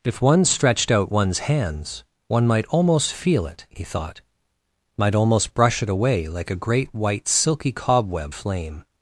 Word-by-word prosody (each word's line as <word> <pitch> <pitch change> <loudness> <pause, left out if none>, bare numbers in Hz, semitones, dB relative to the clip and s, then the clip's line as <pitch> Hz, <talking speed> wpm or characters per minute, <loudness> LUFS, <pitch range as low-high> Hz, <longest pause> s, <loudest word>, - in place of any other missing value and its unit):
If 120 -3 -4
one 155 +8 +5
stretched 135 -7 +3
out 105 -5 +2
one's 100 -4 0
hands, 80 - -4 0.2
one 120 +1 +1
might 110 -1 +1
almost 165 -2 +2
feel 170 - 0
it, - - -15
he - - -13
thought, - - -9 0.8
might 105 0 +1
almost 110 -1 +2
brush 120 0 +2
it 115 - -5
away 100 -2 0
like 85 +1 -8
a 95 - -4
great 120 +8 -2
white 105 -2 -4
silky 150 -3 +2
cobweb 95 - -1
flame. 80 -2 -8
110 Hz, 165 wpm, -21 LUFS, 95-130 Hz, 0.8 s, one